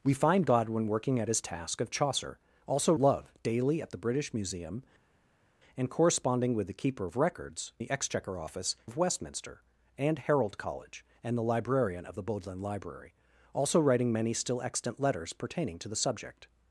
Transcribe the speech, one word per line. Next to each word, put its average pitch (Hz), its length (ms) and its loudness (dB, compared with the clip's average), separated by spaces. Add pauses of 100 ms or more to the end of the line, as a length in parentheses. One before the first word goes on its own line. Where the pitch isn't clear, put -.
We 139 120 4
find 165 320 4
Godwin 113 400 4
working 113 320 2
at 107 80 0
his 110 140 2
task - 380 -8
of 117 120 -2
Chaucer, - 480 -2 (280)
also 147 320 4
love, 127 420 4
daily 127 400 2
at - 80 -8
the - 80 -10
British 120 340 -2
Museum, 92 520 -6 (920)
and 127 140 -2
corresponding 127 640 2
with 101 140 0
the 98 60 -10
Keeper 131 320 -2
of 85 100 -8
Records 98 600 -2
the 120 120 -8
Exchequer 104 480 -2
Office 85 480 -6
of 113 120 -10
Westminster, 143 640 -4 (360)
and 151 220 0
Herald 139 380 2
College, - 480 -10 (160)
and 120 160 -2
the 117 60 0
Librarian 117 600 0
of 90 120 -12
the 101 80 -6
Bodleian 95 380 -6
Library; 98 540 -8 (400)
also 139 260 4
writing 123 320 4
many 113 220 0
still 123 260 -2
extant 120 400 -6
letters 104 320 -2
pertaining 120 460 -6
to 110 100 -12
the 107 80 -6
subject. - 500 -6 (240)